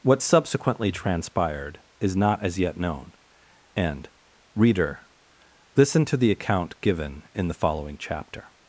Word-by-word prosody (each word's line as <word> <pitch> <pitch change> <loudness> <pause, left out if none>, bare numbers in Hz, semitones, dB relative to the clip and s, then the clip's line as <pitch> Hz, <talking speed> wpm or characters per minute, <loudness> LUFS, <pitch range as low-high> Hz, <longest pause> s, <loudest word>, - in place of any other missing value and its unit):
What 130 0 +5
subsequently 125 - +3
transpired 85 -5 -3 0.2
is 95 -2 -1
not 105 +2 +2
as 95 -2 -3
yet 90 -4 -1
known, 80 -7 -5 0.6
and, 75 -5 -2 0.5
reader, 110 -3 +2 0.7
listen 140 +3 +6
to 145 - 0
the 120 -5 +4
account 90 -3 -2
given 75 -7 -2
in 90 -4 -2
the - - -4
following 75 -2 -3
chapter. - - -9
90 Hz, 130 wpm, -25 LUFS, 80-110 Hz, 0.7 s, listen